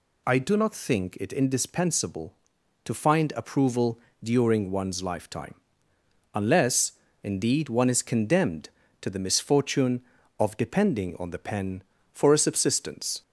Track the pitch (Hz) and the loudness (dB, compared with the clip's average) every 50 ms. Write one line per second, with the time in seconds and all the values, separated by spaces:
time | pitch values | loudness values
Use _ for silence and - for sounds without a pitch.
0 | _ _ _ _ _ 127 127 131 131 - 208 208 220 214 - - - - 135 98 | _ _ _ _ _ 0 0 2 2 2 2 2 2 0 -2 -6 -2 0 0 0
1 | 92 90 - - 101 92 - 139 135 131 131 123 - - - - 180 175 - - | 0 -4 -6 -8 -10 -6 -2 0 0 0 0 -2 -4 -4 -2 -2 0 0 0 -2
2 | - 87 - - 80 - _ _ _ _ _ _ _ _ _ _ _ - 117 - | -4 -4 -8 -10 -12 -12 _ _ _ _ _ _ _ _ _ _ _ -8 -8 2
3 | - 151 151 160 156 143 - 117 - - - 143 135 131 117 123 120 117 113 - | 4 4 4 4 2 0 -2 -8 -10 -4 0 2 2 2 4 2 0 0 0 -4
4 | _ _ _ _ - 113 117 127 120 113 113 107 101 92 95 95 95 95 87 90 | _ _ _ _ -4 0 2 4 4 4 4 2 2 0 -2 -2 -2 -2 -4 -4
5 | 92 90 87 82 - - - 85 - - - _ _ _ _ _ _ _ _ _ | -4 -6 -6 -6 -10 -10 -12 -12 -10 -12 -16 _ _ _ _ _ _ _ _ _
6 | _ _ _ _ _ _ - 107 101 110 151 180 135 123 - - - - - _ | _ _ _ _ _ _ -4 -2 2 2 4 4 4 2 2 0 -2 -2 -6 _
7 | _ _ _ _ - 104 98 95 101 117 131 156 156 - 113 120 127 127 123 - | _ _ _ _ -6 -6 -4 -2 0 2 2 0 0 0 0 2 2 2 2 0
8 | - - 127 113 107 107 160 190 175 107 80 78 - - _ _ _ _ _ _ | -2 0 -2 -2 2 2 2 2 2 0 -4 -6 -12 -18 _ _ _ _ _ _
9 | - 110 95 95 95 92 - - - - 147 143 139 - - 147 135 123 123 123 | -8 -6 -6 -4 -2 -2 -2 -2 0 2 2 2 2 0 -2 0 0 0 0 -4
10 | _ _ _ _ _ _ _ - 107 101 - - 117 - - 190 208 208 143 104 | _ _ _ _ _ _ _ -2 -2 -2 0 -4 -4 0 2 2 2 2 0 -2
11 | 92 90 82 - 90 87 80 - _ - 107 101 95 95 92 95 _ _ _ _ | -4 -6 -6 -8 -8 -8 -8 -10 _ -6 -6 -4 -4 -6 -6 -10 _ _ _ _
12 | _ _ _ - - 143 147 151 - 156 - - - 147 - - - - - - | _ _ _ 2 6 6 6 6 4 0 0 0 0 0 0 -2 -4 -8 -12 -8
13 | - - - - _ _ | -8 -8 -8 -8 _ _